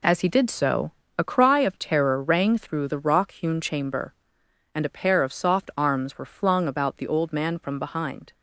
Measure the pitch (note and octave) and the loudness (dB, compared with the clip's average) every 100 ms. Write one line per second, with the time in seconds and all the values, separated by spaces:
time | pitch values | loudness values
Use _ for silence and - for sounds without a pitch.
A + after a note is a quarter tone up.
0 | F3+ F3 F3+ B3+ B3 - C#3 A#2 D#3 _ | 2 2 2 2 0 0 0 0 -4 _
1 | _ - E3+ - B3+ C#4+ A#3+ - - D3+ | _ -6 -2 4 4 4 0 -2 0 2
2 | C#3 C3 C#3 E3+ G3+ A3+ - D3+ C#3+ C#3+ | 2 0 2 2 2 0 -2 -4 -2 -2
3 | D3 D#3 G3+ - E3 D#3+ - D3 C#3 C3 | 2 2 0 -4 -4 -2 -4 -4 -4 -4
4 | - _ _ _ _ _ _ D#3 D3 - | -6 _ _ _ _ _ _ -4 -4 -2
5 | F#3+ F#3 C3 - F3 F#3+ - - D3 C3+ | 0 2 0 0 0 0 -2 -2 0 0
6 | C3 - C3+ - G3 F#3 D#3+ C3+ C#3 - | -4 -8 -14 -2 0 2 0 -2 -4 -4
7 | - D#3 E3 D3+ D#3+ E3+ - C#3 D3 D#3+ | -2 -2 -2 -2 -4 -4 -6 -6 -6 -6
8 | D#3 - - _ | -6 -10 -18 _